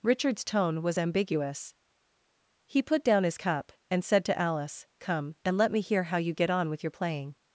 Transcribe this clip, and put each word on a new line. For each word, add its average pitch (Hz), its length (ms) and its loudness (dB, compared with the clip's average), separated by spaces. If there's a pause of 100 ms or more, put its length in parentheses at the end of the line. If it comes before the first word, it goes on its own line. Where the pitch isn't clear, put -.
Richard's 247 400 2
tone 170 380 0
was 170 160 0
ambiguous. 170 760 -2 (920)
He 269 160 2
put 311 220 0
down 202 200 4
his 170 120 0
cup, 160 400 -4 (160)
and 185 160 0
said 196 200 4
to 196 140 0
Alice 160 460 -4 (140)
'Come 156 440 -4
and 185 140 0
let 214 140 4
me 214 100 2
hear 190 240 0
how 175 120 -2
you 170 180 -2
get 170 160 2
on 180 180 0
with 151 140 -6
your 160 80 -4
playing. 147 460 -6 (180)